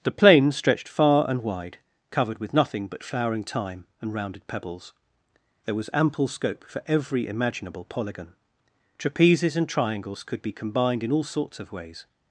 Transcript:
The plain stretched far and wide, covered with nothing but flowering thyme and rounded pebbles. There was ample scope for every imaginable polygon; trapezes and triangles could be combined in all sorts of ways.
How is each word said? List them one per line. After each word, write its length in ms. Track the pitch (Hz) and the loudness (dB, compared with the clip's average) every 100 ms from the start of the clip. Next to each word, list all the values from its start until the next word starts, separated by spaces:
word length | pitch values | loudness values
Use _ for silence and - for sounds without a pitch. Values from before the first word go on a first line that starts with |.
The 80 | - | -4
plain 400 | - 202 160 139 | 6 10 10 8
stretched 360 | 143 - - - | 2 0 0 -2
far 420 | - 151 147 143 | 2 4 4 2
and 140 | 127 | -2
wide, 340 | 110 92 87 - _ _ _ | -4 -6 -8 -14 _ _ _
covered 300 | - 113 107 | -2 -2 -4
with 140 | 107 | 0
nothing 340 | 147 139 107 98 | 0 0 -2 -6
but 160 | - | -10
flowering 400 | - 127 117 110 | -8 -4 -2 -2
thyme 420 | 101 123 98 92 87 _ | -4 -4 -6 -8 -16 _
and 100 | 110 | -8
rounded 360 | 107 101 92 - | -6 -6 -10 -10
pebbles. 460 | 113 90 87 - _ _ _ _ _ _ _ | -10 -8 -12 -16 _ _ _ _ _ _ _
There 100 | - | -6
was 160 | 107 107 | -4 -2
ample 340 | 147 156 147 135 | 0 0 0 -4
scope 380 | - 117 - - | -2 -6 -6 -10
for 140 | - - | -12 -2
every 400 | 156 135 131 107 | -2 0 -4 -4
imaginable 580 | 107 123 - 92 87 | -2 -4 -4 -12 -12
polygon; 480 | 90 - 104 98 85 _ _ _ _ _ _ _ | -8 -6 -6 -8 -16 _ _ _ _ _ _ _
trapezes 580 | 143 - 170 170 165 | -6 6 6 6 2
and 140 | 151 160 | 0 0
triangles 540 | - 113 110 98 98 | 0 0 -2 -6 -10
could 180 | - 110 | -8 -8
be 100 | 110 | -6
combined 520 | - 107 117 127 123 | -8 -4 0 0 0
in 80 | 113 | -2
all 120 | 151 | -2
sorts 360 | 147 147 - - | -2 -6 -6 -10
of 120 | 95 | -12
ways. 360 | 95 85 82 - _ _ | -12 -12 -18 -20 _ _